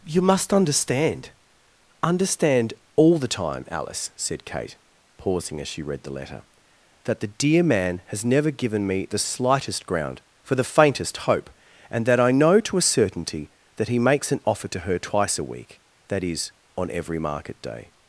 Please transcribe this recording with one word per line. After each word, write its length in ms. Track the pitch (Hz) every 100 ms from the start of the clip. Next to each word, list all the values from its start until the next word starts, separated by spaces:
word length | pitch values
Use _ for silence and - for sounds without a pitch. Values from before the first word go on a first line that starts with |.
"You 160 | - 170
must 300 | 185 190 -
understand 800 | 196 170 139 - 131 151 101 - _ _ _ _ _ _ _
understand 720 | 160 175 190 - 160 127 113 - _
all 240 | - 160 170
the 80 | 127
time, 380 | - 82 65 65
Alice," 400 | 82 60 - -
said 300 | - - 73
Kate, 320 | - 69 55 - _ _ _ _
pausing 420 | 101 90 - 76
as 80 | 71
she 160 | -
read 180 | 73 69
the 160 | 67 67
letter, 240 | 69 69 _ _ _ _ _ _
"that 160 | - 110
the 80 | 104
dear 340 | - 143 165
man 400 | 170 107 90 90 -
has 180 | 101
never 240 | 120 139 151
given 380 | 143 120 107 98
me 200 | 95 -
the 80 | 104
slightest 680 | - - 127 135 120 95 -
ground 360 | 87 71 64 _ _
for 140 | - 131
the 180 | -
faintest 440 | - 151 - 85 - -
hope, 220 | 95 - - _ - -
and 160 | 117 117
that 160 | 123
I 100 | 123
know 300 | 135 156 202
to 160 | - 185
a 40 |
certainty 680 | - - 98 87 82 78 73 _ _ -
that 140 | 107
he 100 | 120
makes 320 | 120 139 -
an 80 | 135 -
offer 240 | 107 95
to 100 | 92
her 180 | 82 87
twice 400 | - 104 101 -
a 60 |
week, 380 | 67 60 58 - _ _ -
that 160 | 98
is, 280 | 90 80 - _ _ -
on 120 | 90
every 300 | 85 80 82
market 420 | 78 73 - -
day. 300 | 64 57 50 _